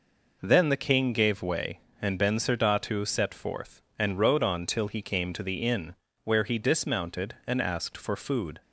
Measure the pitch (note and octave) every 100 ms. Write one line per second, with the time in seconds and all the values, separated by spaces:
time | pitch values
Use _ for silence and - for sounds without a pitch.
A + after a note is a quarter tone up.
0 | _ _ _ _ F#2+ D3 D#3+ C#3 - C3
1 | C3 A#2 G#2+ G2+ F2+ E2+ - - _ _
2 | G#2 F#2+ G2+ A2 - A#2+ A2 G#2 - G#2
3 | G#2 - G2+ - F#2+ F#2 - - _ -
4 | G#2 F#2+ A2 D3 A2+ F2 E2+ - G#2 A2
5 | - F#2+ F2+ F2 F#2+ F2+ A#2 A#2 D#2+ -
6 | _ _ - A2 G#2 A#2 B2+ D#3 - A2
7 | F2 - G#2 - - B2+ F2+ F2 - -
8 | - G#2 - C3 E2+ - _